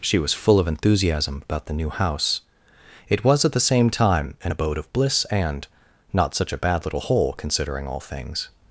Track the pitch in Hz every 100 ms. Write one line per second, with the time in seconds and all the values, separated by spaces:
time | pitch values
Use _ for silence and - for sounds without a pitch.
0 | - 98 73 - - 101 82 78 104 104
1 | 92 78 71 71 - 76 - 78 78 -
2 | 92 73 - - _ _ _ _ - -
3 | - 101 131 143 160 - - 127 117 -
4 | 110 85 69 - 87 80 78 76 - 123
5 | 135 - - 104 82 71 - _ _ _
6 | _ 95 73 - 92 78 90 87 - 71
7 | - 123 69 - 73 - 71 69 69 69
8 | - 71 69 73 - _ _